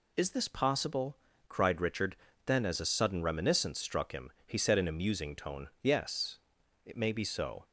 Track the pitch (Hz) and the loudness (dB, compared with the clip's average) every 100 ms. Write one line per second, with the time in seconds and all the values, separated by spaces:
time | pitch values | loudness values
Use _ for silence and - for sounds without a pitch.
0 | _ - 185 262 - - 135 135 156 139 | _ -2 0 -2 -4 0 2 2 -2 -2
1 | 131 - _ _ _ - 95 82 87 - | -4 -8 _ _ _ 2 2 4 0 2
2 | 95 - - _ - 131 104 85 85 - | -2 -2 -20 _ 0 2 2 0 -2 2
3 | 107 92 82 80 101 180 85 71 - 80 | 2 2 0 2 2 2 0 -4 -4 -2
4 | 73 69 64 _ _ 110 - 101 90 80 | -2 -8 -12 _ _ -2 4 4 4 0
5 | 98 101 76 73 76 69 71 _ 127 139 | -2 -2 -4 -6 -8 -8 -10 _ 2 2
6 | - - - - _ _ _ _ - - | 0 -6 -8 -8 _ _ _ _ -14 -2
7 | 110 110 101 - 71 52 - | -2 0 -4 -2 -4 -6 -14